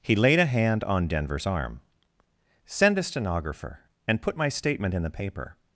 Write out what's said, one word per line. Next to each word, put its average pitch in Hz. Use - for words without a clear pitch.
He 113
laid 127
a 180
hand 113
on 92
Denver's 76
arm. 67
"Send 202
a 185
stenographer, 85
and 113
put -
my 156
statement 104
in 87
the 82
paper." 95